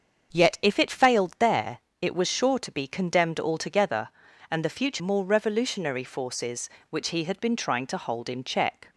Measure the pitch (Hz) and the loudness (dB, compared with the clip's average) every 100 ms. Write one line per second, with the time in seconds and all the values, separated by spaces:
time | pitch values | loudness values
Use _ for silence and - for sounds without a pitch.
0 | _ _ _ 165 170 - 202 254 - - | _ _ _ 4 4 4 2 2 0 4
1 | 262 233 180 - 233 147 107 117 _ _ | 6 6 2 2 2 2 -2 -12 _ _
2 | 110 170 180 - 254 262 - 147 131 - | -4 0 -2 2 2 2 -2 -6 -6 -4
3 | 180 175 170 160 151 160 170 202 202 110 | 2 2 2 0 -2 -2 -2 0 0 -2
4 | 113 _ - - - 160 160 - 277 - | -6 _ -20 -20 -6 -4 -4 -2 -4 -2
5 | 180 202 185 214 220 214 254 - 156 127 | -2 -2 2 0 2 -2 -2 -4 -4 -4
6 | 123 - 127 - 120 120 - - _ 156 | -6 -8 -6 -6 -6 -6 -10 -16 _ -6
7 | - 170 160 196 233 233 - 123 131 - | -4 -4 -4 -2 -2 -2 0 -2 -2 -6
8 | - 117 120 127 127 202 127 _ - | -4 -6 -4 -8 -4 0 -2 _ -20